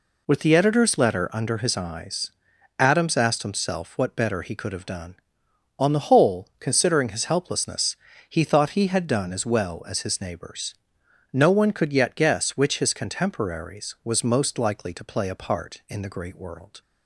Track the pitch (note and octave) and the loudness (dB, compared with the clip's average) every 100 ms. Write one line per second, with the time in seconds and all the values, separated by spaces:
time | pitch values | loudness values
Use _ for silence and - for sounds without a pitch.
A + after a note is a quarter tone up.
0 | _ _ - C#3+ D#3 D#3+ G#3 A#3 A#3 - | _ _ -2 2 6 6 6 4 2 4
1 | A#2 F#2 F2+ A2 A2+ A2+ A#2+ - F2 D#2+ | 2 2 -2 -2 -4 -2 -2 -2 -6 -10
2 | F#2+ - - _ _ _ _ - C3 D3+ | -10 -10 -10 _ _ _ _ 2 4 4
3 | E3+ - A#2 - G#2+ G2+ - E2 E2+ - | 2 2 0 0 -6 -6 -4 -6 -6 -4
4 | B2+ - A2 F#2 - A2 A2 F#2 - F2+ | -2 0 -2 -2 -6 -8 -6 -8 -8 -10
5 | E2+ F2+ _ _ _ _ _ - C#3 D3 | -10 -18 _ _ _ _ _ -2 2 2
6 | - B3+ B2+ F2+ - _ - A#2+ F#3 D#3+ | 6 6 6 2 -10 _ -2 2 4 2
7 | B2 A2+ - E3+ - G2+ - F2+ - - | 0 -4 -2 -2 -2 -6 -6 -4 -4 -6
8 | _ - _ E3+ D3+ D3+ D3 G3 G3 F#3+ | _ -20 _ -2 4 4 4 0 0 0
9 | E3 A2+ F#2 F#2 A#2 A#2 F#2 E2 - F#2 | 0 -2 -2 -6 -2 0 0 -6 -8 -8
10 | G#2+ - F#2 E2+ - - - - _ _ | -6 -6 -8 -10 -14 -12 -12 -12 _ _
11 | _ _ _ B2+ D#3 G3+ G#3+ G3+ D#3 C#3 | _ _ _ 4 6 6 2 0 0 2
12 | A#2+ - D#3 F#2+ - - C#3+ - B2 - | 0 2 2 2 -2 0 0 0 -2 -2
13 | G2+ - G3 - G2 E2 E2+ G2+ - - | -6 -2 -4 -2 -4 -4 -10 -12 -14 -10
14 | A#2 A2+ A#2+ B2 C#3+ - A2+ G2+ - F2+ | -4 -2 2 2 0 0 -2 -2 -10 -12
15 | - A#2+ F#2+ F#2 - F#2+ - - _ G2+ | -6 -4 -4 -6 -4 -4 -4 -18 _ -10
16 | G2 - F2 F2 F2+ E2 F2 - _ _ | -8 -8 -10 -12 -14 -14 -18 -20 _ _